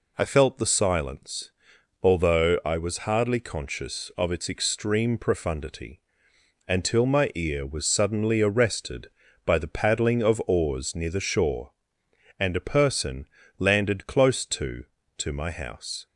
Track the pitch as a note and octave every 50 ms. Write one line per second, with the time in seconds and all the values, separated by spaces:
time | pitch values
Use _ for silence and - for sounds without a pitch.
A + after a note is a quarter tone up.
0 | _ _ _ - F#2+ - - C#3 C3+ B2+ - - A2 - - - G#2 F#2 F2+ E2
1 | D2 C2+ C2 - _ - - - - - _ _ _ _ - _ _ _ _ _
2 | - F#2+ F#2 E2+ F2 F2 E2+ E2 E2 E2+ F2 - - D#2 D#2+ E2 E2 F2 - -
3 | - A2 G#2+ A2 A#2+ A#2+ B2 A#2+ - - - D#2+ C#2+ - - - - - - -
4 | - - - - F#2 E2+ F2 E2+ - - F2+ - - - - - - G#2+ G#2 G#2+
5 | A2+ A#2+ A#2+ G#2+ - - G#2 - - - E2 D2 C#2+ - - - - A1+ - _
6 | _ _ _ _ _ _ _ _ _ _ _ _ _ - F#2 F#2 F2 - - A#2
7 | B2 C3 C#3 C#3+ C#3+ - - E2+ E2 D#2 C#2+ C#2+ C#2 C#2 D2+ D#2 - - - -
8 | G#2 G2+ A2 G#2+ G#2+ A2 A2+ A2 G#2+ G#2 G2+ A#2+ A#2+ G#2 - - - - B1 A#1+
9 | - - _ _ _ _ _ _ _ - F2 E2 D#2 D#2 _ - - G#2+ A2 A2
10 | A#2+ A#2 A#2+ A#2+ A2 G#2+ A2+ G#2 - - F#2 F2 D#2+ D2 C2+ C2 C2 - - E2
11 | E2+ E2 D#2 G2 - - - A2 F2+ D2 C2 A#1+ B1+ - _ _ _ _ _ _
12 | _ _ _ _ _ _ _ _ G2 F#2 E2+ F2+ _ - - C#3+ D3 C3+ - -
13 | - C#2+ C2 C2+ C#2 _ _ _ - _ _ _ F#2 F#2+ G2+ G#2 G#2 F#2+ G2+ F#2+
14 | - - - C3+ C3 C3+ B2+ - - _ - - - C2 A#1+ B1 B1 _ _ _
15 | _ _ _ - - E2 C#2+ C#2+ D2+ E2+ E2 - C#2+ A#1 A1 - - - - -
16 | - _ _